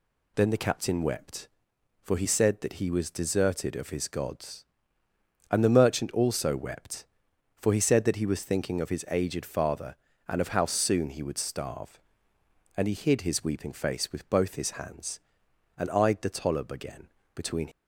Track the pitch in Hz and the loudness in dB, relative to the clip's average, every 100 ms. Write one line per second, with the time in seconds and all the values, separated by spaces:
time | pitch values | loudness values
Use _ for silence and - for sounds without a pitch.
0 | _ _ _ - 104 110 - - - 87 | _ _ _ 2 2 2 -2 -2 0 0
1 | 80 62 - - - _ _ _ _ _ | 0 -4 -10 -14 -16 _ _ _ _ _
2 | - 90 95 - 107 101 - - 95 87 | -2 0 0 4 4 4 -6 -4 0 0
3 | 82 - 82 101 95 90 67 65 67 76 | -2 -4 0 2 2 2 -4 -6 -8 -6
4 | - 80 65 - - - _ _ _ _ | -6 -4 -6 -8 -16 -16 _ _ _ _
5 | _ _ _ _ _ 107 113 123 123 - | _ _ _ _ _ 4 8 8 8 4
6 | 107 110 120 - 80 69 67 - - - | -2 2 2 2 -2 -2 -4 -10 -12 -14
7 | - _ _ _ _ _ 110 104 - 117 | -14 _ _ _ _ _ 2 2 6 4
8 | 110 104 104 95 - 95 - 90 82 87 | 4 0 -2 -2 0 -2 -2 -4 -2 -4
9 | - 87 90 85 - - 78 71 65 - | -2 -2 0 -4 -6 0 0 -2 -8 -16
10 | _ _ - 87 87 101 85 - - 92 | _ _ -6 -2 0 0 0 0 2 0
11 | 76 73 71 69 - - 67 58 53 - | 0 -6 -6 -6 -6 -6 -8 -10 -14 -18
12 | _ _ _ _ _ _ _ - 101 98 | _ _ _ _ _ _ _ -2 -2 0
13 | 156 139 90 73 80 73 73 - 76 65 | 2 2 2 -2 -2 -4 -8 -4 -4 -4
14 | - 78 - 95 92 - 67 - - - | -6 -8 0 2 2 -4 -8 -8 -12 -12
15 | - - _ _ _ _ _ - 92 95 | -12 -12 _ _ _ _ _ -8 -2 4
16 | 107 104 95 - 92 78 - 67 - - | 4 2 -4 -2 0 0 -4 -10 -12 -14
17 | - _ _ - - 82 78 - | -20 _ _ -10 -4 -4 -4 -8